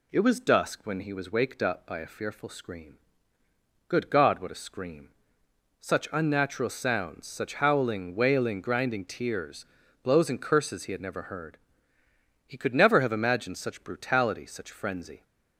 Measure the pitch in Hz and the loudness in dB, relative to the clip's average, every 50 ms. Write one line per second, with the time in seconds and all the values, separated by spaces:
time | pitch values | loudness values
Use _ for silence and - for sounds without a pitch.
0 | _ _ - 165 202 254 233 - - - 123 98 87 - - _ _ 107 98 95 | _ _ 0 2 4 4 2 2 4 4 4 4 4 0 -10 _ _ -6 -6 -6
1 | 95 101 101 95 90 90 107 110 131 135 - - 110 92 87 - _ - 95 82 | -6 -6 -8 -8 -8 -2 0 0 0 0 0 -2 -2 -2 -2 -4 _ -10 -10 -10
2 | 80 - - - 107 107 - - - - - - - - 90 82 78 76 65 _ | -10 -12 -10 -8 -8 -8 -8 -10 -16 -14 -14 -14 -14 -12 -12 -12 -14 -18 -20 _
3 | _ _ _ _ _ _ _ _ _ _ _ _ _ _ _ _ _ _ - 165 | _ _ _ _ _ _ _ _ _ _ _ _ _ _ _ _ _ _ 0 0
4 | - - - 143 143 113 95 90 92 82 78 - - - _ 98 92 87 80 73 | 0 4 6 6 6 6 4 2 -4 -10 -10 -12 -14 -14 _ -10 -10 -10 -10 -14
5 | 69 - _ _ _ _ _ _ _ _ _ _ _ _ _ _ - - 175 143 | -18 -20 _ _ _ _ _ _ _ _ _ _ _ _ _ _ -2 0 0 0
6 | - - - 151 160 151 147 143 143 139 - - 127 104 - - - 127 120 104 | 0 -2 -2 0 2 2 2 2 2 0 0 -4 -4 -4 -4 -4 -2 0 0 0
7 | 92 80 69 - - - - - 110 - - - 143 147 147 143 131 120 110 95 | -2 -6 -10 -14 -16 -16 -6 -6 -6 -6 -2 2 2 4 4 4 2 0 -2 -4
8 | 92 87 87 101 123 131 139 135 123 117 104 95 87 120 120 123 131 127 110 101 | -6 -6 -2 2 2 4 4 4 2 0 -2 -4 -2 -2 0 0 0 -2 -2 -4
9 | 90 - - - 120 120 113 95 80 73 - - - _ _ _ _ _ _ _ | -8 -10 -8 -6 -4 -2 -2 -4 -6 -8 -14 -18 -20 _ _ _ _ _ _ _
10 | _ 127 135 165 165 - 127 - - - 156 151 143 - 107 - - - 95 87 | _ 4 6 6 6 4 -2 -6 0 2 2 2 2 0 -8 -8 -6 -8 -8 -6
11 | 92 95 90 92 85 - 101 90 82 78 - _ _ _ _ _ _ _ _ _ | -6 -8 -8 -8 -10 -8 -10 -10 -10 -12 -16 _ _ _ _ _ _ _ _ _
12 | _ _ _ _ _ _ _ _ _ _ - - - 139 117 139 185 220 226 160 | _ _ _ _ _ _ _ _ _ _ -16 -4 -4 0 4 6 6 8 8 4
13 | 131 117 110 107 110 120 123 117 - 92 90 - - 113 - - _ - 90 - | 4 4 0 0 2 2 2 0 -2 -8 -10 -8 -8 -8 -10 -8 _ -12 -12 -12
14 | - - 131 127 127 110 92 78 73 - - - - - - - - 104 95 90 | -2 2 2 2 4 2 0 -4 -8 -14 -16 -16 -16 -16 -14 -8 -6 -6 -6 -6
15 | 85 80 71 - _ _ _ _ _ _ _ | -10 -12 -18 -20 _ _ _ _ _ _ _